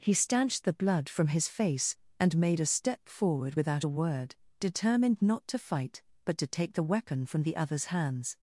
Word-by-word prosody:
He 205 -2 +3
stanched 250 +6 +3
the 185 - +2
blood 180 -5 0
from 170 -3 +1
his 155 +1 +2
face, 155 - 0 0.2
and 180 -2 +4
made 170 0 +3
a 160 - +1
step 250 - 0
forward 150 - -1
without 150 0 +1
a 155 - +1
word, 145 -4 -2 0.3
determined 225 +4 +2
not 220 +3 +2
to 255 - -2
fight, 145 - -5 0.2
but 175 -3 -1
to 150 - -1
take 170 +6 -3
the 170 -2 0
weapon 155 -11 -1
from 155 +3 -2
the 160 - -2
other's 150 -2 -2
hands. 140 -9 -2
165 Hz, 195 wpm, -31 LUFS, 145-195 Hz, 0.3 s, and